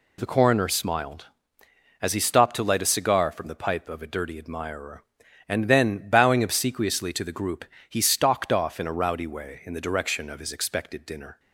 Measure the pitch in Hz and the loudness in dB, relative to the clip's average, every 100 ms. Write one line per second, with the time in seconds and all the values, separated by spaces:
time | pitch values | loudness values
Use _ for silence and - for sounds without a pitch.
0 | _ - - 135 123 113 92 - 92 82 | _ -10 0 6 6 6 2 0 -2 -4
1 | 71 73 - _ _ _ - _ _ _ | -6 -12 -20 _ _ _ -20 _ _ _
2 | 98 101 - 127 120 - 104 98 92 - | -2 0 4 6 6 4 2 2 2 0
3 | 95 98 82 - 78 80 - 87 - 80 | 2 4 2 -2 -12 -6 -4 -4 -6 -12
4 | 78 95 85 80 80 82 78 73 71 73 | -6 -6 -6 -8 -10 -10 -8 -10 -14 -18
5 | _ _ _ _ - 104 107 135 117 101 | _ _ _ _ -4 -2 4 4 4 -2
6 | 101 117 127 127 110 - 127 123 101 - | 2 4 6 4 2 0 -2 -2 -2 -2
7 | 92 - 87 85 98 82 - - - 113 | -4 -4 -6 -4 -4 -6 -12 -20 -8 -2
8 | - - 139 127 - 104 80 - 82 82 | 0 2 2 2 0 0 0 -4 -6 0
9 | 90 85 82 76 71 71 - 82 87 92 | -2 -2 -6 -8 -12 -14 -10 -6 -2 -2
10 | - - 76 73 76 73 - 87 - 76 | -2 -6 -8 -10 -10 -6 -4 -4 -6 -14
11 | - 78 71 - _ | -10 -12 -12 -18 _